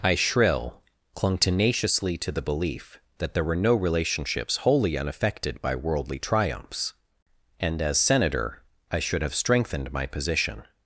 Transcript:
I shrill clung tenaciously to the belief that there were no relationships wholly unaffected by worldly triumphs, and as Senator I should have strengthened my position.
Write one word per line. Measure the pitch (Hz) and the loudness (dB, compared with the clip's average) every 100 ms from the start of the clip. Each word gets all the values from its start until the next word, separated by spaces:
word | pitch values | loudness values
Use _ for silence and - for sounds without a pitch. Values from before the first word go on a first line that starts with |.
I | 95 | 4
shrill | 87 - 123 107 67 60 - _ _ _ | 2 2 4 4 4 -4 -12 _ _ _
clung | - 98 92 | -2 0 4
tenaciously | - 92 110 - 104 - 95 85 | 4 4 2 2 -2 0 -2 -2
to | - | -2
the | 76 | -2
belief | 71 73 87 64 - - _ _ | -2 0 -2 -4 -12 -20 _ _
that | 82 | -4
there | 87 | 0
were | 80 | 0
no | 85 107 | 2 4
relationships | 117 92 82 82 - 71 - 58 - | 4 2 2 0 -2 -4 -4 -4 0
wholly | 123 143 101 71 | 4 4 2 0
unaffected | 73 - 107 - 76 - | -4 -2 -2 -2 -6 -4
by | - | -4
worldly | 64 80 76 67 69 | -2 -2 -2 -2 -6
triumphs, | - 110 95 60 - - - _ _ _ _ _ _ _ | 0 0 0 -4 -10 -8 -8 _ _ _ _ _ _ _
and | 82 80 | -4 0
as | 76 73 | 0 0
Senator | - 135 85 67 57 - _ _ _ | 2 4 2 0 -4 -8 _ _ _
I | 82 | -4
should | - 82 | -2 -2
have | 73 | -2
strengthened | - - 123 113 73 64 | -2 2 2 2 -4 -6
my | 69 67 | -6 -6
position. | 78 73 78 - 107 - _ | -4 -2 -2 -2 -6 -18 _